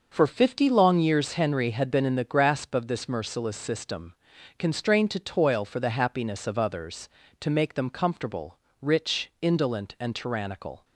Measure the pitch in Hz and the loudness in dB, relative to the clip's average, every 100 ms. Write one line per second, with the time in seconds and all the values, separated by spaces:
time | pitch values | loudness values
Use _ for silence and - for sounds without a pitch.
0 | _ - 151 - 254 - 277 233 185 175 | _ 2 2 4 2 4 2 6 6 6
1 | 160 151 139 - 156 139 120 110 135 139 | 4 2 0 0 0 2 0 -2 0 2
2 | 131 127 120 143 139 147 - 127 117 120 | 2 0 0 4 4 2 -2 -4 -2 -6
3 | - 120 104 120 113 104 - 110 - 90 | -2 -4 -4 -4 -4 -6 -6 -6 -6 -10
4 | 85 _ _ - - _ 170 151 - 214 | -10 _ _ -20 -20 _ -4 -2 2 2
5 | 214 185 - - 151 113 104 123 120 120 | 2 -2 -4 2 2 2 -2 -4 -2 0
6 | 123 - 113 101 - 110 107 87 82 - | 0 0 -4 -4 -4 -2 -2 -4 -10 -14
7 | - _ _ _ 151 151 151 - 131 - | -18 _ _ _ -2 0 0 -2 -6 -2
8 | 175 165 117 95 76 _ _ _ 139 160 | -2 -2 -8 -8 -10 _ _ _ 0 0
9 | - - - _ 170 170 135 110 101 - | 0 -6 -6 _ 0 2 0 -2 -8 -8
10 | 120 113 123 117 101 95 78 69 _ | -6 -6 -4 -4 -4 -8 -10 -12 _